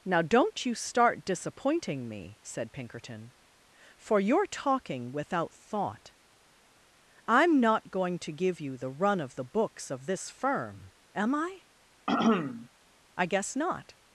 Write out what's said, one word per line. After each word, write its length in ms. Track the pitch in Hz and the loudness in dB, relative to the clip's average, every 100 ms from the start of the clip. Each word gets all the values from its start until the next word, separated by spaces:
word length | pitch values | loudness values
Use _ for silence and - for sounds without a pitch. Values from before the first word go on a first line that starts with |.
"Now 180 | 190 175 | 2 2
don't 440 | 160 233 403 - | 6 4 4 0
you 80 | 254 | -4
start 520 | 226 - 240 233 - | -4 -2 4 4 2
disappointing 840 | - 180 156 - 269 330 - 139 117 | -4 -4 -4 -4 -2 0 -2 -6 -6
me," 300 | 107 92 107 | -8 -12 -16
said 320 | - - 117 | -12 -8 -8
Pinkerton; 640 | 143 120 117 - 110 113 _ _ _ _ _ - - | -8 -12 -12 -14 -14 -16 _ _ _ _ _ -20 -20
"for 240 | - 208 | 2 2
you're 260 | 196 320 403 | 4 2 2
talking 640 | - 285 262 - 135 120 | -2 0 0 0 -6 -4
without 420 | 143 151 175 160 | -6 -2 -2 -2
thought. 600 | - - 208 156 - - _ _ _ _ _ _ _ _ _ _ - - | -8 -6 -4 -4 -6 -18 _ _ _ _ _ _ _ _ _ _ -14 2
I'm 320 | 240 349 294 | 6 6 6
not 320 | 226 220 - | 6 2 0
going 300 | 190 180 175 | -2 -2 -2
to 120 | - | -6
give 280 | 147 185 170 | -2 -2 -2
you 160 | 143 127 | -8 -6
the 140 | 131 | -8
run 280 | 135 202 196 | 0 0 0
of 160 | 131 | -2
the 100 | - | -8
books 460 | 127 208 208 - - | -4 -2 -2 -4 -10
of 160 | 131 139 | -8 -4
this 240 | 185 - | -6 -6
firm, 640 | - 262 240 113 101 95 _ _ 175 | -4 0 0 -4 -10 -20 _ _ -2
am 180 | 214 | 0
I? 300 | 294 339 381 _ _ _ _ - - 226 202 143 117 - _ _ _ _ - | 0 -4 -8 _ _ _ _ -2 2 4 4 0 -10 -16 _ _ _ _ -4
I 80 | |
guess 320 | 175 190 - 262 | -2 0 -2 -4
not. 380 | 339 147 - - _ | -4 -4 -10 -20 _